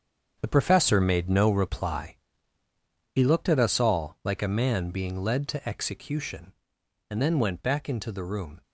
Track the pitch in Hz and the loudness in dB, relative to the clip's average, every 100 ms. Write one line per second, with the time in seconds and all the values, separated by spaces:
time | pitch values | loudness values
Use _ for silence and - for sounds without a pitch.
0 | _ _ _ _ - 143 - 185 - 101 | _ _ _ _ 2 2 4 4 4 4
1 | 92 90 87 95 107 98 95 - 87 76 | 4 2 2 4 4 2 0 -2 -4 -6
2 | 80 _ _ _ _ _ _ _ _ _ | -8 _ _ _ _ _ _ _ _ _
3 | _ - 131 165 - 143 113 - 117 90 | _ 0 2 2 2 2 2 2 0 0
4 | 78 - 101 98 98 104 131 107 87 92 | -4 -8 -6 -4 -2 0 0 0 -2 -4
5 | 92 92 101 131 143 151 117 - - 101 | -4 -4 -2 -2 -4 -6 -8 -8 -8 -10
6 | - 147 - - 90 _ _ _ _ _ | -6 -6 -6 -12 -16 _ _ _ _ _
7 | _ 107 147 165 107 90 127 143 - 120 | _ -2 0 2 0 -2 -4 -4 -4 -6
8 | 113 98 90 104 82 80 _ | -6 -6 -6 -6 -6 -12 _